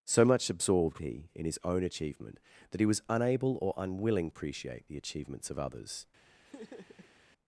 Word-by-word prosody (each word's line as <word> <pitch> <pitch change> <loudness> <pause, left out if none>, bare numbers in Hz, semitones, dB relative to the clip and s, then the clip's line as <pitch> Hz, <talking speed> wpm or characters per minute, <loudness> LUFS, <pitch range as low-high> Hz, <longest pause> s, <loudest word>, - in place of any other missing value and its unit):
So 115 - +8
much 125 0 +6
absorbed 85 -4 +3
he 75 +4 -9
in 80 - -7
his 80 - -2
own 90 +1 +1
achievement 80 -4 -6 0.3
that - - -7
he 110 - +7
was 105 -1 +3
unable 125 +3 +2
or 95 - 0
unwilling 95 -2 0
appreciate 75 -2 -8
the 75 - -11
achievements 70 - -8
of - - -8
others. - - -7
95 Hz, 150 wpm, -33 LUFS, 80-115 Hz, 0.3 s, So